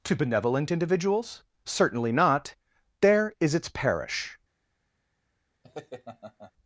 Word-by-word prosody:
To - - 0
benevolent 135 +1 -1
individuals? 185 +6 -1 0.2
Certainly 120 -1 0
not 140 +3 +2 0.5
there 210 +2 +5
is 160 -2 +1
its 170 - -2
parish. - - -4
165 Hz, 80 wpm, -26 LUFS, 135-200 Hz, 0.5 s, there